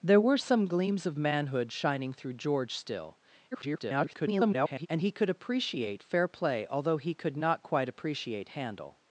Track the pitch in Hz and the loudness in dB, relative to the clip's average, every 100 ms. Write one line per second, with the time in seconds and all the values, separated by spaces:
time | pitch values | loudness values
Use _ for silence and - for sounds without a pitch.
0 | 170 202 226 277 - 240 190 175 190 196 | 8 8 8 2 4 2 4 2 0 0
1 | 175 147 147 147 143 131 117 - 151 139 | -2 0 2 2 0 -2 -2 0 0 0
2 | 131 131 135 127 151 143 120 - - 98 | -4 -6 -10 -4 0 0 0 -8 -6 -8
3 | 80 - _ - _ - 139 151 110 135 | -8 -16 _ -20 _ -10 -6 -6 -2 -2
4 | 165 - 165 202 220 202 - 135 160 165 | -2 -2 -2 2 2 2 0 -2 -4 0
5 | 196 - 160 175 - 254 - 160 107 101 | 0 0 -2 -2 -4 -4 -2 -4 -4 -6
6 | - 175 175 - 165 120 104 139 147 160 | -2 0 0 0 0 0 -2 -2 0 0
7 | 170 160 165 143 160 165 - 147 127 - | -2 -4 -4 0 0 0 0 0 0 -4
8 | 160 143 127 104 95 151 127 95 71 _ | -6 -6 -4 -6 -6 -8 -8 -8 -14 _
9 | _ | _